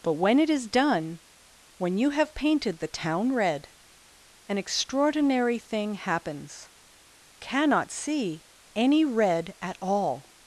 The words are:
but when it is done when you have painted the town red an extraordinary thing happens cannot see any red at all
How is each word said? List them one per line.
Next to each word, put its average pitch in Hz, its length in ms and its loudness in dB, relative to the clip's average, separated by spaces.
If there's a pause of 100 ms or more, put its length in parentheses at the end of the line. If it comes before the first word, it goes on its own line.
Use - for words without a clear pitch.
but 165 100 0
when 196 260 4
it 311 100 4
is 269 180 0
done 196 520 0 (580)
when 180 180 -2
you 247 140 2
have 285 240 0
painted 277 460 0
the 156 80 -6
town 180 460 -2
red 180 340 -2 (840)
an 202 80 -2
extraordinary 262 1000 0
thing 208 340 -4
happens 165 800 -6 (640)
cannot 262 560 0
see 226 520 -4 (300)
any 277 300 4
red 190 580 2
at 180 180 -8
all 185 500 -2 (160)